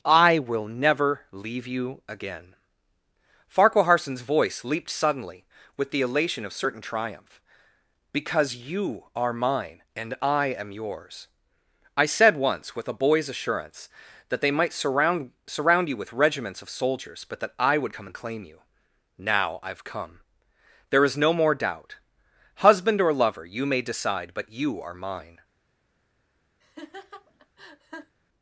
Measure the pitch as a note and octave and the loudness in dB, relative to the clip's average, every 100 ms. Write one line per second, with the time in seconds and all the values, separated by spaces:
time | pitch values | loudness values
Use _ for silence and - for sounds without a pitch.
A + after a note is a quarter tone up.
0 | C#3 D#3+ E3+ E3 B2 A2+ G#2+ A#2 D3 D3 | 6 8 8 6 2 -4 -4 2 2 4
1 | C#3+ C#3+ _ F#2+ G#2+ B2 B2 B2+ B2 C3 | 2 0 _ -12 -8 -8 -6 -4 -4 -8
2 | - G#2+ G2 E2+ F2+ F#2 _ _ _ _ | -14 -10 -8 -10 -14 _ _ _ _ _
3 | _ _ _ _ _ - G#3 G#3+ E3+ F3 | _ _ _ _ _ 4 6 6 6 4
4 | - B2+ A#2+ D3+ G#2 - B2 D#3+ - - | 4 -10 0 2 2 -2 -4 -4 -4 0
5 | D3+ C#3+ F#2+ F#2 _ - - - C3+ C#3+ | 0 0 -8 -14 _ -20 -20 -6 -4 0
6 | B2+ C3+ E3+ - G2+ - C3+ A2 - A2+ | 0 0 -2 -6 -8 -4 -6 -6 -6 -4
7 | A2+ F2 _ - _ _ _ _ _ _ | -4 -8 _ -20 _ _ _ _ _ _
8 | _ D3+ D3 E3 C#3+ A#2+ B2 F#3 F#3 G#2 | _ -6 0 0 0 -4 -8 -4 -4 -6
9 | - - A#2+ A#2 B2 C3+ F2 E2 _ - | -10 -4 -2 0 0 0 -6 -14 _ -12
10 | A2+ B2 C#3 D3 C#3+ A#2+ G#2 G2+ G#2+ F2 | -10 -4 0 0 0 -4 -8 -8 -8 -8
11 | F2 - - _ _ _ _ _ _ - | -12 -20 -20 _ _ _ _ _ _ 0
12 | D3+ - A3 D#3 C3 E2+ - - A#2 G#2+ | 0 6 6 6 0 -2 -8 -10 -8 0
13 | C3+ D#3 C#3 B2 B2+ G#2 D#2 - - - | 2 2 0 -8 -4 -4 -6 -18 -20 -20
14 | - - _ B2+ C#3+ D3 E3+ - C#3+ C3+ | -20 -20 _ -2 0 2 -2 -2 -2 2
15 | D#3 F3 B2+ _ - - D3+ F3 E3+ A#2 | 2 0 -6 _ -12 -2 4 4 2 -4
16 | F#2+ A#2+ D3+ D3 G#2+ F#2 F#2+ - C3 C3 | -6 2 2 2 -8 -10 -16 -4 -2 -2
17 | - - - G#2+ G#2+ - B2+ D3+ A#2+ - | -8 -16 -14 -8 -8 -2 0 0 -2 -8
18 | G2 F2 A#2 A2+ F2 D#2+ _ _ _ _ | -16 -12 -10 -10 -12 -20 _ _ _ _
19 | _ - G2 G#2 F2+ F2 F#2+ F#2 - A2 | _ -8 0 0 0 -4 -10 -12 -10 -10
20 | E2 F2 _ _ _ _ _ _ _ C3+ | -10 -16 _ _ _ _ _ _ _ 4
21 | C#3 C3+ D3+ E3+ D#3 C#3+ G2+ D#2+ - - | 4 4 2 4 2 2 -4 -6 -16 -20
22 | _ _ _ _ _ - - F#3+ F#3 G#3 | _ _ _ _ _ 6 6 6 2 2
23 | F3 C#3+ A2+ G2 E2+ G#2 C#3 B2+ A#2+ A2+ | 2 4 2 0 -10 -6 -2 -2 -4 -4
24 | A2 G2 F2 G2 G#2 A2+ D3 F#2+ D#2 F2+ | -4 -4 -6 -10 -10 -6 -4 -4 -10 -10
25 | F#2+ F#2 D#2+ E2+ _ _ _ _ _ _ | -8 -10 -12 -20 _ _ _ _ _ _
26 | _ _ _ _ _ _ _ - D#4 G4 | _ _ _ _ _ _ _ -20 -18 -18
27 | G4 G4+ _ _ _ _ F4+ D4 _ D#4+ | -20 -20 _ _ _ _ -20 -20 _ -18
28 | - _ _ _ | -18 _ _ _